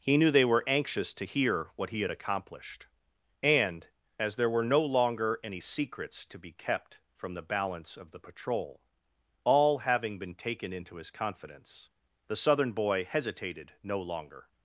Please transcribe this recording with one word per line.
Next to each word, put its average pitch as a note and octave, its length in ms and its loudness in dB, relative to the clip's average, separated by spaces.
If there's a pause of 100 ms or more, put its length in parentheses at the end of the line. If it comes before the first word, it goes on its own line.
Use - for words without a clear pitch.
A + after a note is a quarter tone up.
He C#3 160 4
knew D#3+ 140 6
they C3+ 140 8
were A#2 200 4
anxious C3+ 480 -2
to - 120 -6
hear G2+ 500 0
what F#2+ 160 -4
he A2 100 -2
had F#2 100 0
accomplished; - 760 -8 (560)
and, A2 440 2 (320)
as G#2+ 180 -2
there A#2+ 120 2
were A#2 160 2
no C3 160 4
longer A#2+ 640 0
any G2 160 -8
secrets - 680 -8
to - 120 -16
be E2+ 140 -16
kept - 480 -6 (160)
from F2+ 180 -8
the E2+ 80 -6
balance F#2 540 -4
of - 160 -16
the - 80 -16
patrol, F#2+ 640 -6 (600)
all C#3+ 360 6
having A2+ 400 0
been F2+ 160 -8
taken G#2 360 -6
into F2 260 -8
his D#2+ 140 -12
confidence, - 760 -8 (380)
the G#2+ 100 -4
Southern C#3 360 4
boy G2 340 2
hesitated F#2 680 -4 (100)
no G2+ 200 -2
longer. D#2 480 -10 (140)